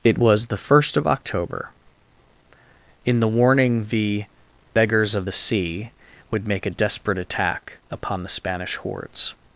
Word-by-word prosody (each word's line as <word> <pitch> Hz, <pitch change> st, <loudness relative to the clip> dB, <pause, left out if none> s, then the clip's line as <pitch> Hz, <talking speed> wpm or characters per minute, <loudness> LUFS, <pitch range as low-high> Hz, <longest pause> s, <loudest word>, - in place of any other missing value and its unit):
It 115 Hz, -2 st, +4 dB
was 115 Hz, -1 st, +4 dB
the 105 Hz, -3 st, -5 dB
first 150 Hz, +7 st, +4 dB
of -, -, +1 dB
October. -, -, -2 dB, 1.4 s
In 120 Hz, -1 st, +2 dB
the 110 Hz, -, +3 dB
warning 120 Hz, -1 st, +3 dB
the 105 Hz, -2 st, -1 dB, 0.5 s
"beggars" 110 Hz, -1 st, +3 dB
of 100 Hz, -2 st, -3 dB
the 95 Hz, -, -6 dB
sea 95 Hz, +2 st, +1 dB, 0.4 s
would 110 Hz, -1 st, -3 dB
make 100 Hz, -1 st, -2 dB
a -, -, -2 dB
desperate 100 Hz, +1 st, 0 dB
attack 90 Hz, 0 st, -2 dB, 0.2 s
upon 95 Hz, -2 st, -6 dB
the 90 Hz, -, -10 dB
Spanish 90 Hz, -2 st, -2 dB
hordes. -, -, -4 dB
105 Hz, 145 wpm, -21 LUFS, 100-115 Hz, 1.4 s, It